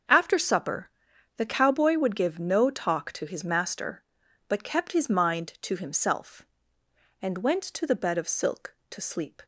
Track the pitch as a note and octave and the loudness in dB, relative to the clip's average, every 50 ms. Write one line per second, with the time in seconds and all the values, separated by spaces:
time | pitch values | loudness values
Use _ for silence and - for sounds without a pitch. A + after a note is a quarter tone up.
0 | _ - B3+ E4 F4 - G4+ E4 - - - F3 - - - - F#3 - _ _ | _ 6 4 4 6 4 0 2 4 4 2 2 0 -2 -6 -6 -8 -14 _ _
1 | _ _ _ _ _ _ _ - A3+ A3 - - C4 C#4 C4+ D#4 D4+ D#4 E4 D#4+ | _ _ _ _ _ _ _ -6 -6 -4 2 4 4 4 4 4 4 4 4 4
2 | D4 A#3+ G3+ - F#3 E3+ D#3 E3+ E3+ F3 F#3+ G#3 A#3+ C4+ - - - F3+ D#3+ D3+ | 2 0 2 2 0 0 0 -4 -2 2 4 4 4 2 0 -2 -2 -2 -2 -2
3 | - - - - - - F#3+ D#3 F3 F3 E3+ E3+ F3+ F3 - - - - - - | -2 -8 -10 -10 -10 -8 -8 -8 -4 0 0 0 0 -2 -6 -6 -8 -10 -10 -12
4 | _ _ _ _ _ _ _ _ _ _ G3+ G3+ - - - E4 F4 - - E4+ | _ _ _ _ _ _ _ _ _ _ -4 -4 -4 -2 -2 -2 -2 0 -2 -2
5 | C#4+ - G3+ F#3 F3 E3+ E3 E3+ E3+ - - _ - - G3 E3+ F#3 C#3 D#3 - | 0 2 2 2 2 2 0 -2 -6 -10 -14 _ -6 -6 -6 -6 -6 -4 -2 0
6 | - G3+ D#3 - - - - - - _ _ _ _ _ _ _ _ _ _ _ | 0 0 0 -2 -4 -16 -20 -20 -20 _ _ _ _ _ _ _ _ _ _ _
7 | _ _ _ _ - F#3+ F3+ F3+ G3 C4 E4+ F#4+ - - _ - E4 - B3+ - | _ _ _ _ -6 -6 -4 -2 0 0 0 0 -4 -8 _ -6 -2 -2 0 0
8 | - F3 F3 F3 D#3+ - - - - - - - _ - _ _ _ _ - - | 0 -2 -2 -2 -2 -2 -2 0 0 -2 -2 -4 _ -18 _ _ _ _ -10 -6
9 | - - - - D#3 - _ - - | -6 -4 -4 -4 -6 -6 _ -20 -20